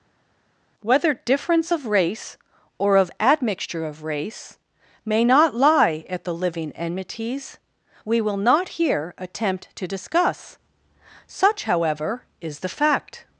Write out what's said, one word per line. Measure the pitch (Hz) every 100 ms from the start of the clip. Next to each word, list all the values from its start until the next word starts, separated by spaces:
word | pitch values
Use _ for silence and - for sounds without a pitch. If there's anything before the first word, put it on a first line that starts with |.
| _ _ _ _ _ _ _ _
Whether | 208 269 320
difference | 277 - 277 - 330 320
of | 330 262
race, | 208 170 220 - - _ _ _ _
or | 202 196
of | 180 -
admixture | 226 311 226 185 - 165 160
of | 151
race | 156 147 180 - - - _ _ _ _ 214
may | 214
not | 240 269 320 226
lie | 285 311 202 156 -
at | 180 -
the |
living | 170 180 175 156
enmities, | - 165 180 185 - 226 269 - - _ _ _ _
we | 214 233
will | 214 202
not | 214 302 381
here | - 330 170 165 -
attempt | 185 - 214 185 -
to | -
discuss; | 175 190 - 330 311 151 - - _ _ _ _ - - _
such, | - 381 -
however, | 226 175 160 151 156 247 _ _
is | 165 147
the | 180
fact. | - 302 247 - - -